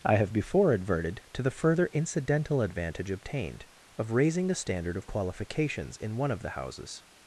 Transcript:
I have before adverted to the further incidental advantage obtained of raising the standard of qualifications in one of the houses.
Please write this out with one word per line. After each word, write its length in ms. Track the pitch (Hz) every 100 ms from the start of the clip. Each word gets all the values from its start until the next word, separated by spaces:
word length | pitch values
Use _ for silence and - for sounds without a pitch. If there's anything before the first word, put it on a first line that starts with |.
I 120 | -
have 180 | 104 101
before 400 | 107 - 190 196
adverted 480 | 107 95 85 82 98 -
to 80 | -
the 80 | 127
further 400 | - 160 165 180
incidental 720 | 147 165 156 131 151 156 143
advantage 480 | 101 87 85 80 98
obtained 560 | 95 - 143 80 55 - - - -
of 140 | 110
raising 360 | 113 151 170 185
the 60 |
standard 420 | 180 - 90 85 92
of 120 | -
qualifications 920 | 107 92 - 104 - 151 - 69 65
in 200 | 107 113
one 120 | 139
of 140 | 104
the 100 | -
houses. 500 | - 64 - - - - -